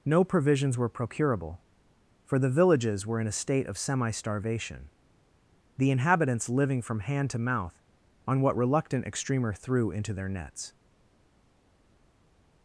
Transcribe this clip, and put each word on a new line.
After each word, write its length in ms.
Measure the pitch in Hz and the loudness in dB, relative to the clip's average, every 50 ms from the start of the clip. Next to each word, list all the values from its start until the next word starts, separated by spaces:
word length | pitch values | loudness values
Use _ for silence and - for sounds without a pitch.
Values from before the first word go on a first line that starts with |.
| _ | _
No 180 | 139 151 175 190 | 2 4 4 4
provisions 560 | - - 175 135 147 147 135 143 139 123 123 | 4 2 2 4 4 2 2 2 0 0 0
were 100 | 120 113 | -2 -4
procurable, 720 | _ - 123 - - - 151 143 120 95 82 78 87 - _ _ _ _ _ _ _ _ _ _ _ _ _ | _ -6 -6 -6 -2 -2 0 0 0 -2 -4 -10 -12 -14 _ _ _ _ _ _ _ _ _ _ _ _ _
for 140 | - 143 131 | -2 0 2
the 100 | 131 131 | 2 2
villages 560 | 123 156 180 185 165 131 117 113 104 98 101 | 4 6 6 6 6 4 4 0 -2 -2 -4
were 140 | 107 113 113 | -4 -2 -2
in 80 | 113 | -2
a 100 | 107 - | -2 -4
state 300 | - - - 139 135 - | -4 -4 -2 -2 -2 -2
of 100 | - 101 | -4 -8
semi 320 | - - - 139 131 120 113 | -6 -4 -2 0 0 0 -2
starvation, 800 | 107 - - 113 104 104 95 113 113 110 - - 71 64 67 71 _ _ _ _ _ _ _ _ _ _ _ _ _ _ _ _ _ | -4 -4 -6 -4 -4 -4 -2 -4 -4 -4 -6 -8 -12 -14 -16 -20 _ _ _ _ _ _ _ _ _ _ _ _ _ _ _ _ _
the 140 | - 135 135 | 0 2 2
inhabitants 580 | 135 127 127 170 185 170 160 131 123 113 - - | 4 2 4 4 4 4 4 2 2 -2 -2 0
living 320 | 120 135 143 135 139 123 | 2 2 2 2 0 -2
from 200 | 113 - 117 107 | -2 -4 -6 -4
hand 280 | 95 - 143 139 139 123 | -4 -2 -2 -2 -2 -2
to 100 | - 113 | -2 -2
mouth 420 | 117 123 127 110 92 85 - _ _ _ _ _ _ _ _ _ _ | -2 -2 -2 -2 -4 -6 -10 _ _ _ _ _ _ _ _ _ _
on 160 | - 131 135 | 0 2 4
what 160 | 135 135 - | 4 2 2
reluctant 480 | 107 123 123 139 156 - - - 127 - | 2 2 2 2 0 0 0 -4 -4 -4
Extremer 480 | 104 - - - - 139 131 123 110 95 | -4 -8 -8 -4 -2 0 0 0 -2 -4
threw 380 | - - 127 127 123 117 101 | -6 -4 0 0 2 2 0
into 220 | 78 107 107 113 104 | -2 -4 -4 -4 -6
their 160 | 92 95 95 | -6 -6 -6
nets. 440 | 95 92 76 69 _ - - - _ _ _ _ _ _ _ _ _ _ _ _ _ _ _ _ _ _ _ _ _ _ _ _ _ _ _ _ _ _ _ _ _ _ _ _ _ _ | -6 -6 -8 -10 _ -14 -14 -14 _ _ _ _ _ _ _ _ _ _ _ _ _ _ _ _ _ _ _ _ _ _ _ _ _ _ _ _ _ _ _ _ _ _ _ _ _ _